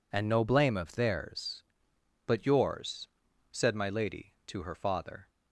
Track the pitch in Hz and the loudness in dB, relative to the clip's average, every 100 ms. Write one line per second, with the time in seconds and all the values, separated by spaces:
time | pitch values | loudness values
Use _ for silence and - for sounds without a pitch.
0 | _ 101 107 113 110 131 143 101 87 - | _ -2 2 2 4 4 4 2 -4 0
1 | 120 85 - - - - _ _ _ _ | 0 0 -4 -10 -10 -12 _ _ _ _
2 | _ _ - 113 131 139 92 82 - - | _ _ -2 0 4 4 4 -2 -10 -12
3 | - _ _ _ _ - 123 107 101 104 | -16 _ _ _ _ 0 0 2 -2 0
4 | 104 - - _ - 101 85 82 101 90 | -2 -4 -14 _ -12 -8 -8 -4 -2 -2
5 | - 101 - _ _ | -4 -16 -20 _ _